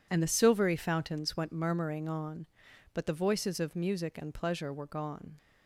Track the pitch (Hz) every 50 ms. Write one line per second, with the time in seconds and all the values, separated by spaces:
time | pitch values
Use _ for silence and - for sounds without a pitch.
0 | _ _ 185 170 165 165 - - 226 226 226 196 202 180 170 156 - 180 165 160
1 | 156 - 165 151 151 - - - 160 156 - 160 160 165 170 170 165 156 151 156
2 | 156 160 160 156 156 151 156 165 160 _ _ _ - - - - - - _ 170
3 | - - 160 151 180 196 214 196 - 202 165 - 165 147 - 175 170 185 202 180
4 | 170 160 _ - 151 151 147 - - 170 175 165 160 143 139 147 143 147 - 151
5 | 151 151 147 - - 160 156 151 _ _ _ _ _